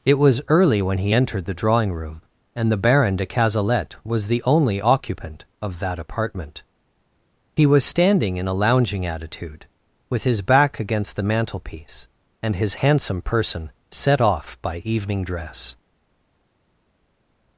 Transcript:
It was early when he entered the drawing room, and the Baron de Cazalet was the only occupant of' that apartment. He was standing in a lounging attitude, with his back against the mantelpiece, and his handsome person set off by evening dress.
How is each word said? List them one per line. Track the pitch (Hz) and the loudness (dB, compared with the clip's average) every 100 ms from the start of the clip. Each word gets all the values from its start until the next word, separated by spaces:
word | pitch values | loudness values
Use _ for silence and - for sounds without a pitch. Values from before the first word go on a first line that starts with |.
It | - 139 | 2 4
was | 143 120 - | 4 4 2
early | 160 185 104 | 4 4 4
when | 95 95 | 2 0
he | 98 | 2
entered | 113 131 101 87 | 2 2 -2 -6
the | 85 | -2
drawing | 107 117 107 | 2 2 0
room, | 85 80 78 _ _ _ | -4 -8 -12 _ _ _
and | 120 113 | -2 0
the | 104 | 2
Baron | 117 139 110 95 | 4 4 2 0
de | - | -2
Cazalet | - 113 104 101 117 80 - | 0 0 2 0 0 -2 -12
was | 110 113 98 | -4 -4 0
the | 120 - | -2 2
only | 156 135 98 | 2 2 0
occupant | 104 135 - 95 80 78 - _ | 2 0 0 -8 -8 -14 -20 _
of' | 104 87 | -8 -6
that | 95 90 | -6 -6
apartment. | - - 110 90 76 - _ _ _ _ _ _ _ _ _ - | -6 -4 -4 -6 -10 -14 _ _ _ _ _ _ _ _ _ 2
He | 147 | 4
was | 139 | 4
standing | - - 180 202 104 90 | 4 2 2 4 2 -2
in | 95 | -2
a | |
lounging | 95 104 127 120 101 | 0 2 4 2 -2
attitude, | 90 80 80 - 82 76 - _ _ _ _ | -4 -6 -10 -12 -12 -14 -20 _ _ _ _
with | 117 | -4
his | 127 110 | 0 -2
back | 92 131 147 - | 2 4 2 -2
against | 104 110 104 - | -4 -2 -2 -2
the | |
mantelpiece, | 101 110 113 92 - 78 - - - _ _ _ | -2 0 -2 -6 -10 -14 -14 -16 -16 _ _ _
and | 110 | -4
his | 92 107 | -2 -2
handsome | - 135 147 - 95 | 2 2 2 0 -4
person | - 117 107 85 80 _ _ | -2 -2 -2 -6 -10 _ _
set | - 143 139 | -2 0 2
off | 110 80 - - | 2 0 -6 -10
by | 87 85 | -8 -6
evening | 107 113 98 101 | -4 -4 -2 -4
dress. | 90 87 80 - - - _ _ _ _ _ _ _ _ _ _ _ _ _ _ _ _ _ | -2 -6 -6 -6 -6 -10 _ _ _ _ _ _ _ _ _ _ _ _ _ _ _ _ _